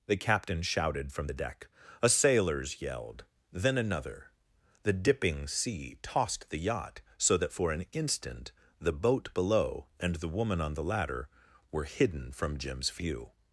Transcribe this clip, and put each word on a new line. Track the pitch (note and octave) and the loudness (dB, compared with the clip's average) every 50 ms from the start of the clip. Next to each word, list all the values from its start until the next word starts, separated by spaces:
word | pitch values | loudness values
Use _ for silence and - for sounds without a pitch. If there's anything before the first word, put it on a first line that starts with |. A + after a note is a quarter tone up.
| _ | _
The | - G#2 | 0 0
captain | F#2+ - - G#2+ G2+ - - F#2+ E2 | 0 2 2 2 2 2 -2 -4 -2
shouted | F2 - - F2 D#2+ D#2+ C#2 C#2 C#2 C#2 | -2 0 0 0 0 0 0 -2 -6 -4
from | - - D2+ | -6 -6 -4
the | C#2+ C#2+ | -4 -4
deck, | C#2 D2 B1 - _ - - _ _ - - - - | -6 -6 -8 -8 _ -20 -20 _ _ -20 -20 -2 4
a | - A#2+ | 4 6
sailors | - - - C#3+ C3 A2+ F#2+ E2+ D2 C#2 C2 C2+ - - | 6 8 6 6 6 6 4 4 0 0 -4 -6 -8 -6
yelled, | - C#2 B1+ A#1 A#1 A1 G#1+ - - _ _ _ _ _ | -6 -6 -6 -6 -10 -12 -14 -16 -20 _ _ _ _ _
then | - F2+ F#2+ C3 C3 | -8 2 2 4 4
another; | C3 A2+ G#2+ F2 D2+ B1 C2 G1+ - - - _ _ _ _ _ _ _ _ _ _ _ | 4 2 0 0 -2 -2 -6 -12 -12 -16 -20 _ _ _ _ _ _ _ _ _ _ _
the | G#2 G2 | 0 0
dipping | F#2+ F#2 C#3+ C3+ - - F2 D2+ C#2+ D2 | 4 6 4 4 6 2 0 0 0 -6
sea | D2+ - - - B2+ A2 D#2 C2+ A#1+ - - | -4 -4 -4 -4 -4 -4 -6 -8 -10 -12 -14
tossed | - - - C#3+ B2 - - - - _ | -14 -2 0 0 0 0 -2 -10 -8 _
the | D3+ D#2 | -6 -4
yacht | E2 G2+ A#2 G2 - - - - _ _ - | -2 -2 -2 -2 -6 -10 -14 -18 _ _ -6
so | _ - - G2+ | _ 2 4 4
that | E2+ F2 - - | 4 4 0 0
for | - F2+ E2 | 0 0 0
an | D#2 E2+ F2+ _ | 0 -2 -6 _
instant | - D#3+ D#3+ C#3 - - - B1+ B1 A1+ - - _ _ _ _ _ _ | -4 -4 -2 -2 -2 -4 -6 -10 -10 -10 -14 -16 _ _ _ _ _ _
the | - E2+ D#2 | -2 -2 0
boat | D2 G2 A#2+ C3+ A#2 - - _ | 2 2 2 2 2 -2 -4 _
below | F#2 F2+ F#2+ A2 G#2 D2+ B1+ C2 C2 - _ _ _ | 0 2 4 4 4 2 2 -4 -8 -12 _ _ _
and | F2 F2 E2+ | -2 -2 -2
the | D#2 E2+ E2 | -2 -4 -4
woman | D#2+ G#2 A2+ A2 F#2+ E2 | -2 -2 0 0 0 0
on | D#2+ D2+ D2+ | 0 -2 -2
the | D2 D2+ | -4 -2
ladder | E2+ G#2+ G#2+ E2 C#2 C2 B1 B1+ - _ _ _ _ _ _ _ _ | -2 -2 -2 -2 -4 -4 -8 -8 -12 _ _ _ _ _ _ _ _
were | - D#2 C#2+ | -6 -6 -4
hidden | - - - C#3+ A2 D#2 C#2 B1+ B1 | -6 2 2 2 2 2 -6 -8 -10
from | B1+ - - D2+ D2 | -6 -6 -4 -4 -4
Jim's | C#2 C#2 C2+ B1+ C2 C2 - | -4 -6 -8 -6 -4 -4 -6
view. | - - F2 E2 C#2 A#1 A1+ - _ _ _ _ | -4 -4 -4 -4 -4 -4 -8 -14 _ _ _ _